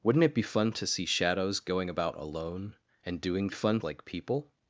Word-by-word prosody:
"Wouldn't 115 +10 +6
it 155 -2 +6
be 115 - +3
fun 110 +1 +2
to - - -4
see - - +1
shadows 95 +3 +3
going 90 -1 -1
about 90 - -1
alone, 80 +7 -7 0.3
and 90 -1 -5
doing 95 +2 0
fun 110 +3 +1
like - - -6
people?" 135 - -4
95 Hz, 190 wpm, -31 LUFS, 90-110 Hz, 0.3 s, Wouldn't